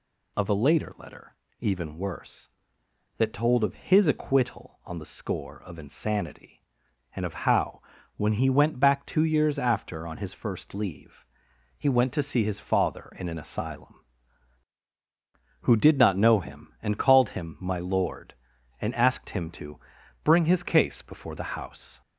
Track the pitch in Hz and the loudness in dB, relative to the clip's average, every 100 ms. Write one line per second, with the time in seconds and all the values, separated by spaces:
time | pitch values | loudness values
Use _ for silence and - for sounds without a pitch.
0 | _ _ _ - 101 101 127 165 - - | _ _ _ -4 0 2 2 2 -2 -12
1 | - - - _ _ _ 110 87 80 78 | -16 -16 -20 _ _ _ -2 0 -4 -4
2 | 98 80 - - - _ _ _ _ _ | -6 -6 -12 -18 -20 _ _ _ _ _
3 | _ _ 117 151 117 123 107 - - 196 | _ _ -4 0 2 2 0 -4 2 4
4 | 180 - - 135 131 - - _ - 87 | 4 -2 2 2 2 -6 -20 _ -8 -6
5 | 76 - - 87 71 73 90 82 73 - | -4 -6 -4 -4 -4 -14 -12 -12 -12 -6
6 | 110 104 82 - - _ _ _ _ _ | -2 -2 -2 -10 -20 _ _ _ _ _
7 | _ - 90 - - 113 82 - - - | _ -6 -6 -2 2 2 0 -10 -20 -20
8 | _ - 107 107 131 131 151 127 139 139 | _ -2 0 2 2 4 2 4 2 2
9 | - 151 160 156 151 131 123 107 - 80 | -2 -2 2 2 0 0 0 0 -2 -8
10 | 80 82 92 - 107 92 - 98 104 73 | -6 -6 -6 -6 -6 -6 -8 -4 -4 -6
11 | - - _ _ _ _ _ _ 143 120 | -18 -20 _ _ _ _ _ _ 0 2
12 | 123 151 139 127 107 101 - 107 87 - | 2 0 0 0 0 -2 0 2 2 -2
13 | - - 90 82 78 - 82 76 - - | -16 -8 -6 -4 -4 -6 -6 -8 -14 -20
14 | _ _ _ _ _ _ _ _ _ _ | _ _ _ _ _ _ _ _ _ _
15 | _ _ _ _ _ _ - 113 143 139 | _ _ _ _ _ _ 2 6 6 6
16 | 113 92 110 107 - - - _ 107 104 | 4 6 4 4 0 -12 -18 _ -4 0
17 | - 135 123 92 82 76 92 92 90 95 | 4 4 4 -4 -8 -6 -4 -4 0 0
18 | 87 65 - _ _ _ _ _ 107 120 | 0 -4 -16 _ _ _ _ _ -6 2
19 | 123 - - 101 82 - 76 71 - - | 2 2 -6 -6 -6 -8 -12 -12 -20 -20
20 | - _ - 170 160 175 - 165 78 - | -20 _ 2 4 4 0 2 2 2 -4
21 | - - 80 76 - - 67 - - - | -12 -12 -10 -8 -8 -6 -8 -12 -16 -18
22 | _ | _